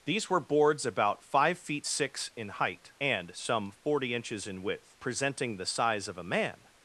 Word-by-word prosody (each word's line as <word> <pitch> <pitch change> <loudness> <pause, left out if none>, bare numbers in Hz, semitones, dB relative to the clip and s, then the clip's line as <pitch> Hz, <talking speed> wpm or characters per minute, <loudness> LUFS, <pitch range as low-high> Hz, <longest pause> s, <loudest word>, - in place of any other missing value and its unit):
These 220 0 +1
were 185 -1 +5
boards 150 -1 +4
about 100 - +1
five 160 +5 +4
feet 150 -4 -4
six - - 0
in - - -7
height, - - -3
and 120 -11 +1
some 110 -5 -1
forty 130 +2 -1
inches 115 -4 -4
in 95 -2 -9
width, 100 - -6
presenting 125 -3 -1
the 95 -1 -8
size 105 -3 +1
of 95 -3 -10
a 90 - -9
man. - - -1
120 Hz, 185 wpm, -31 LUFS, 100-145 Hz, -, were